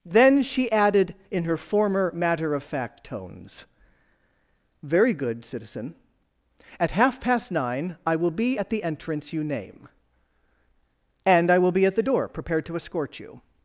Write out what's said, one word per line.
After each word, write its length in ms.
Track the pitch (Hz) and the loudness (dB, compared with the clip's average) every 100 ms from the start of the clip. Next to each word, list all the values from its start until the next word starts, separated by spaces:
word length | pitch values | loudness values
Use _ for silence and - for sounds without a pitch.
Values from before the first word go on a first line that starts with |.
Then 360 | 175 196 262 277 | 4 6 8 6
she 300 | 254 - 254 | 2 0 0
added 440 | 214 208 202 190 - _ | 2 4 4 2 -2 _
in 140 | 185 | -4
her 140 | 165 160 | -2 -4
former 540 | - 208 208 196 180 | 0 0 2 2 0
matter 400 | 170 170 165 160 | 0 -2 0 -2
of 100 | 143 | -4
fact 400 | - 143 120 _ | -4 -6 -6 _
tones: 640 | - 107 92 101 92 - - _ _ _ _ _ _ _ _ _ _ _ | -12 -12 -10 -16 -16 -18 -18 _ _ _ _ _ _ _ _ _ _ _
"Very 320 | 147 165 247 | -2 2 2
good, 320 | 156 127 113 | 2 -4 -6
citizen. 500 | - 123 107 113 123 - _ _ _ _ _ _ - - | -8 -12 -10 -10 -10 -12 _ _ _ _ _ _ -20 -4
At 120 | 170 | -2
half 300 | 156 262 - | 2 2 2
past 320 | 247 240 - | -2 -2 0
nine 460 | 170 123 127 175 160 - | -4 -2 -2 -4 -6 -2
I 80 | |
will 160 | 160 170 | 0 0
be 280 | 165 247 254 | 0 -2 -2
at 120 | 196 | -4
the 140 | 220 | -4
entrance 500 | 170 - - 151 - | -4 -6 -6 -8 -6
you 100 | 160 | -6
name." 460 | 151 131 98 98 - _ _ _ _ _ _ _ _ _ _ _ _ _ | -4 -6 -8 -18 -20 _ _ _ _ _ _ _ _ _ _ _ _ _
"And 260 | 196 175 170 | 2 4 6
I 80 | 180 | 4
will 120 | 180 | 4
be 140 | 180 | 4
at 100 | 190 | 2
the 80 | 196 | 2
door 260 | 220 233 113 | 0 0 -2
prepared 380 | - 135 160 - | -6 -4 -4 -4
to 100 | 165 | -10
escort 440 | - 175 139 - | -6 -6 -6 -10
you." 220 | - - _ _ | -16 -18 _ _